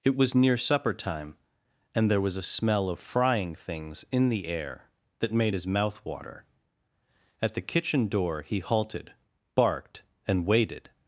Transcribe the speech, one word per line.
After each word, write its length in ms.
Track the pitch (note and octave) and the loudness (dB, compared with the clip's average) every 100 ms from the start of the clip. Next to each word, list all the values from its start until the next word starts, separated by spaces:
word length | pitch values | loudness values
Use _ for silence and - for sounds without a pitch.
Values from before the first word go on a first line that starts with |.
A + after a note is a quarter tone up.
It 120 | C#3 | 0
was 180 | C3+ B2+ | 2 4
near 240 | B2+ C3 B2 | 6 4 4
supper 360 | - D3 A#2 | 0 0 0
time 440 | G2 F#2+ D#2 D2+ - _ _ _ _ _ | -4 -6 -6 -8 -16 _ _ _ _ _
and 160 | A#2 A2 | 0 4
there 120 | G#2 | 4
was 160 | G2 F#2 | 2 -2
a 60 | |
smell 460 | - - A2+ G#2 F#2+ | -6 -2 0 0 0
of 100 | E2+ | -6
frying 560 | - B2+ B2+ A#2 F2+ | -4 0 2 0 -4
things 500 | E2 - D#2+ D#2 D#2 - | -8 -8 -8 -8 -14 -4
in 180 | B2+ B2+ | 0 0
the 180 | A2 E2 | 0 -4
air 420 | E2+ C#2+ C2 _ _ _ _ | -6 -6 -12 _ _ _ _
that 140 | A2 | -2
made 220 | A2+ A2 | 0 0
his 140 | F#2+ F2+ | 0 -2
mouth 360 | G2 G#2+ - | 0 0 -4
water. 400 | E2 C#2 - - _ _ _ _ _ _ _ _ _ _ | -12 -10 -12 -16 _ _ _ _ _ _ _ _ _ _
At 140 | A2 | -4
the 60 | - | -4
kitchen 460 | - E3 - C#3+ G#2+ | -4 -4 0 -2 0
door 360 | G#2 F2+ D#2 | 0 -2 -4
he 160 | D2+ G2+ | -4 -6
halted, 540 | - A2 G#2+ - - _ _ _ _ | 0 0 0 -8 -12 _ _ _ _
barked, 480 | - A2+ D2 - - _ _ - | 2 4 2 -8 -20 _ _ -2
and 180 | F#2 | 0
waited. 440 | F2 A2+ G2 - - _ | 4 2 2 -6 -16 _